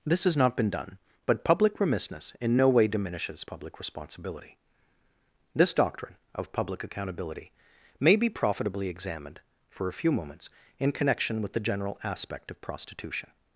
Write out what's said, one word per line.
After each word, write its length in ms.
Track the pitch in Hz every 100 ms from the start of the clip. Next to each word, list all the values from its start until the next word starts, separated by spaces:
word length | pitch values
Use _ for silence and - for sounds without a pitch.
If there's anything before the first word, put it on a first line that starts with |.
This 180 | - 175
has 120 | 185
not 220 | 147 127 -
been 120 | 110
done; 280 | 85 - - _ _
but 180 | - 120
public 360 | - 175 208 208
remissness 540 | 185 104 - 78 - -
in 160 | 117 123
no 140 | 135
way 180 | 123 107
diminishes 560 | 104 95 87 - 78
public 380 | - 85 80 -
responsibility. 760 | - - 76 - 92 80 - _ _ _ _ _ _ _ _ _ _
This 180 | 131 180
doctrine 440 | - 95 - - - _
of 180 | - 90
public 300 | - 98 95
accountability 680 | 101 - 98 87 85 80 80 _ _ _ _ _
may 160 | 143
be 140 | 208 226
profitably 600 | - 107 98 104 98 95
examined 520 | 87 95 80 71 - _ _ _
for 160 | - 92
a 40 |
few 180 | - 165
moments 380 | 127 76 76 - _ _ _
in 140 | 139
connection 480 | 139 143 120 - 110
with 120 | 104
the 60 | 113
general 400 | 110 101 98 104
aspect 480 | 107 95 - 71 -
of 100 | -
prostitution. 680 | - 76 - - 82 - - _ _